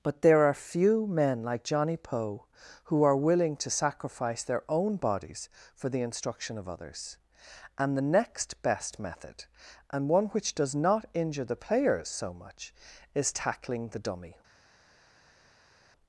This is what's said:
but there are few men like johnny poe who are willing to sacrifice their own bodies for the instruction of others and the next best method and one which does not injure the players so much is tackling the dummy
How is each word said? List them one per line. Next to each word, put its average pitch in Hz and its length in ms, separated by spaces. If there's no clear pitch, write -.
but - 180
there 156 240
are 143 80
few 214 520
men 143 380
like 120 200
johnny 156 340
poe 110 480
who 151 180
are 143 120
willing 160 420
to - 120
sacrifice 127 720
their 123 240
own 190 280
bodies 95 520
for - 140
the 127 120
instruction 117 560
of 95 100
others - 500
and 139 200
the 135 40
next 170 600
best - 380
method 87 460
and 139 180
one 190 180
which - 280
does 139 200
not 185 380
injure 156 320
the 123 100
players 196 540
so 92 240
much - 400
is 143 180
tackling 117 580
the 107 100
dummy 90 380